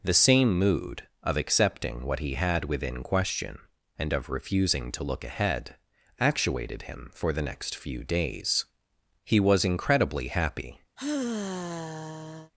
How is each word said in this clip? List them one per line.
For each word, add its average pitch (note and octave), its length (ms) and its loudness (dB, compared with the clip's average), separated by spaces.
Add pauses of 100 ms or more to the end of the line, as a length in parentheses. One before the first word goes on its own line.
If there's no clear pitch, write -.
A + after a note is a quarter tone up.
The F2 120 2
same B2+ 420 6
mood, F#2 460 2 (180)
of D2 160 0
accepting C2 680 0
what C2+ 100 0
he C#2 160 -4
had E2+ 320 0
within C2 380 -4
question - 560 -2 (400)
and D#2 140 -2
of C#2 160 -2
refusing C#2 640 0
to - 100 -6
look C2+ 200 -4
ahead, D2+ 520 -4 (440)
actuated C2 640 -2
him - 300 -12
for E2 180 0
the D2+ 120 0
next - 320 -6
few A#1+ 280 -8
days. - 640 -2 (580)
He A2 160 4
was G2 240 6
incredibly F2+ 640 2
happy. D2+ 500 -2 (1800)